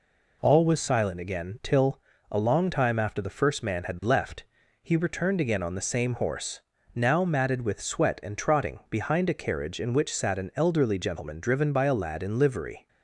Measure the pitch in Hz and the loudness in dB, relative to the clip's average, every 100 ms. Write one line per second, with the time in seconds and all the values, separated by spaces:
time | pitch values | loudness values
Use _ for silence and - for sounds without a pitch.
0 | _ _ _ _ 123 151 165 160 - 120 | _ _ _ _ 4 6 6 2 2 2
1 | 101 90 90 90 87 104 - 139 135 - | 2 -2 -6 -6 -6 -10 2 4 4 0
2 | _ _ _ 107 110 143 185 139 123 113 | _ _ _ 0 2 2 2 0 2 2
3 | 107 - 92 - 143 - 110 90 87 87 | 0 -2 -6 0 0 2 -4 -2 -4 -4
4 | 107 127 - - - _ _ _ - 165 | 0 0 0 -12 -18 _ _ _ -2 0
5 | 165 - 180 196 127 101 87 92 - 127 | 0 -2 -2 0 0 0 -2 -4 -4 -2
6 | 123 120 95 64 - - _ _ _ 120 | -2 0 -2 -4 -8 -12 _ _ _ 0
7 | 120 160 185 147 131 127 117 - - - | 2 2 2 0 0 0 -2 -4 -6 0
8 | 147 - 98 104 - 151 87 64 _ 113 | 0 0 -8 -4 0 0 0 -10 _ -6
9 | - 160 180 156 - 78 76 - 113 127 | 0 0 0 -2 -2 -2 -4 -4 0 0
10 | 156 - 110 95 95 - 170 165 123 98 | 0 -2 -2 -2 -4 0 0 2 2 2
11 | 95 80 76 78 113 135 151 135 139 123 | -2 -4 -8 -6 -2 2 2 2 2 0
12 | 82 78 95 113 143 110 65 53 _ _ | -2 -4 -2 2 2 2 -8 -10 _ _